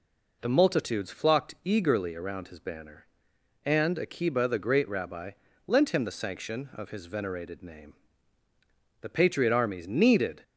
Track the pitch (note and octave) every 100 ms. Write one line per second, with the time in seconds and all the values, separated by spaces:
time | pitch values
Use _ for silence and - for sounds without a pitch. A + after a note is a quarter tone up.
0 | _ _ _ _ A#2+ C3+ F#3 C#3+ - G#2+
1 | G2 - D#3 D3+ - - F3+ A3 E3 A2+
2 | F2 E2 F#2 F#2+ F2+ F2 F#2 D#2+ D#2 D2+
3 | _ _ _ _ _ _ C#3+ D3+ D#3+ F3+
4 | - - F3 B2+ B2 A2+ G2+ C#3 A2 G2
5 | E2+ F2 F#2 - _ _ - B3 D4 D3+
6 | G#2+ - G#2 F2+ - A2+ C#3 - G2+ G#2
7 | E2+ G#2 G2+ F2+ E2+ E2 F2 D#2 D2 _
8 | _ _ _ _ _ _ _ _ _ _
9 | - - F3+ D3 A#2 A#2+ A2+ F#2 E2+ A#2+
10 | A#3+ G#3+ G2+ D2+ _